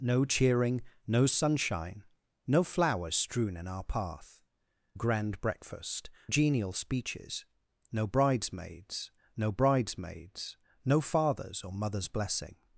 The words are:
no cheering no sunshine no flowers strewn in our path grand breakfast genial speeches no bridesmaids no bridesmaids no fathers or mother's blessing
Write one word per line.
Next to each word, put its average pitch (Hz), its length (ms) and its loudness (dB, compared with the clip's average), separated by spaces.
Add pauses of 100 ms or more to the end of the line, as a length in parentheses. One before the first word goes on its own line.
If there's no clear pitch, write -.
no 127 220 4
cheering 123 560 4 (240)
no 120 200 6
sunshine 107 800 0 (420)
no 151 160 6
flowers 110 540 0
strewn 107 400 -2
in 85 100 -8
our 92 160 -6
path - 580 -4 (500)
grand 107 480 0
breakfast - 720 -6 (160)
genial 139 460 2
speeches - 720 -6 (480)
no 110 160 0
bridesmaids 95 1040 -2 (240)
no 110 160 0
bridesmaids 95 1040 -2 (280)
no 139 140 4
fathers 156 640 0
or 90 80 -10
mother's 101 380 -2
blessing - 460 -4 (240)